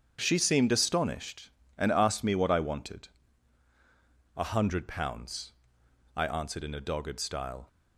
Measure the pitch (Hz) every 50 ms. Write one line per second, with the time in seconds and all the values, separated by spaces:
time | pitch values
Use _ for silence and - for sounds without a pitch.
0 | _ _ _ - - - 170 175 - - 160 143 123 113 120 113 - - - 175
1 | 156 90 - - - - - - - - _ _ _ _ _ - 95 107 85 87
2 | 107 107 - - - 107 98 92 92 90 87 85 78 73 76 71 - - - -
3 | - - _ _ _ _ _ _ _ _ _ _ _ _ _ _ _ _ _ _
4 | _ _ _ _ _ _ _ 92 87 - 107 113 107 98 87 87 80 - - -
5 | 78 67 57 57 58 - - - - - _ _ _ _ _ _ _ _ _ _
6 | _ _ _ 78 82 69 67 80 76 73 - 80 78 73 73 73 69 73 80 76
7 | 71 78 69 - - - - 69 65 64 64 65 65 _ _ _ _ _ _